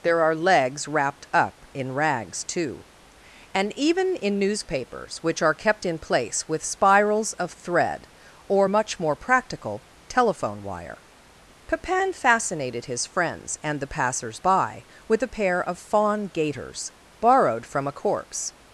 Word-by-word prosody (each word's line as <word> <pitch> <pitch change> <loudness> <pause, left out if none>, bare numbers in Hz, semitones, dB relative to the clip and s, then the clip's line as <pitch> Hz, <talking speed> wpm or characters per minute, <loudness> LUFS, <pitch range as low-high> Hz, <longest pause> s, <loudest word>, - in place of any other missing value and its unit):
There 170 -1 +3
are 160 0 +4
legs 150 -5 +3
wrapped 140 -1 -1
up - - +1
in 130 -2 -6
rags, 135 - -1
too, - - -5 0.7
and 195 +2 +1
even 360 +6 +1
in 200 - -1
newspapers, 195 - -4
which 165 +1 -2
are 155 -1 +5
kept 215 +6 0
in 170 -3 -2
place - - -1
with 160 0 -4
spirals 210 +2 +4
of 180 -2 -5
thread 175 -2 -1 0.4
or 195 0 +4
much 215 +2 +1
more 155 -5 -1
practical 255 0 -1 0.2
telephone 170 - 0
wire. 90 -4 -12 0.6
Pepin 370 +4 0
fascinated 180 - +1
his 120 -1 -3
friends - - -2
and 150 -1 -3
the 140 - -5
passers 125 -4 -3
by 185 +1 +1 0.2
with 225 +3 +2
a 260 - -1
pair 190 -5 0
of 175 0 -6
fawn 210 -1 +1
gaiters, 150 -7 -5 0.3
borrowed 230 - +5
from 140 -1 -4
a 140 - -4
corpse. - - -3
180 Hz, 145 wpm, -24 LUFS, 145-215 Hz, 0.7 s, are